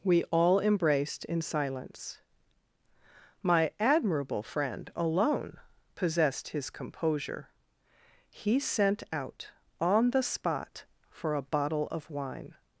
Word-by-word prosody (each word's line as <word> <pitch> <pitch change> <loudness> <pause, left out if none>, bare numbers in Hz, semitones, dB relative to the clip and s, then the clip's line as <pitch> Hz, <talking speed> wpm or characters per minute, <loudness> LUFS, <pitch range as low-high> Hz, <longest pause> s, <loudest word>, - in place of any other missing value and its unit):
We 175 -3 +5
all 170 +3 +5
embraced 160 -9 +2
in 165 0 -2
silence. 140 -5 -5 1.2
My 165 -3 +4
admirable 210 - +2
friend 135 +2 -4
alone 175 - +1 0.4
possessed 160 -6 +1
his 135 -3 -4
composure. 155 -4 -4 0.8
He 220 +5 0
sent 205 -7 +1
out, 140 -4 -6 0.3
on 210 +8 +4
the 260 +1 +2
spot, - - -3 0.3
for 155 -2 -3
a 145 - -2
bottle 150 +2 -1
of 160 -1 -6
wine." 145 -3 -7
165 Hz, 110 wpm, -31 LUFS, 145-195 Hz, 1.2 s, We